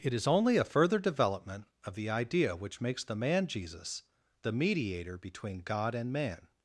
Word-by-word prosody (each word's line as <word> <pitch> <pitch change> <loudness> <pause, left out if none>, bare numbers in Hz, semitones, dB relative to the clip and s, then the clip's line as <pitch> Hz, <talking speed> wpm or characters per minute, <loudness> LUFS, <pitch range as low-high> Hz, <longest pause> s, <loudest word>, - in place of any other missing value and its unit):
It 135 -4 0
is 110 - -1
only 220 +7 +6
a - - +4
further 170 +9 +5
development 100 - 0 0.2
of 105 -2 -10
the 110 0 -5
idea 120 +10 +1
which 100 0 -10
makes 125 +1 -2
the 115 - -6
man 170 - +2
Jesus 85 - -7 0.4
the 115 - -2
Mediator 105 - -1
between 95 0 -10
God 110 +4 -2
and 120 +1 -3
man. 145 0 -3
115 Hz, 180 wpm, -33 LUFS, 100-150 Hz, 0.4 s, only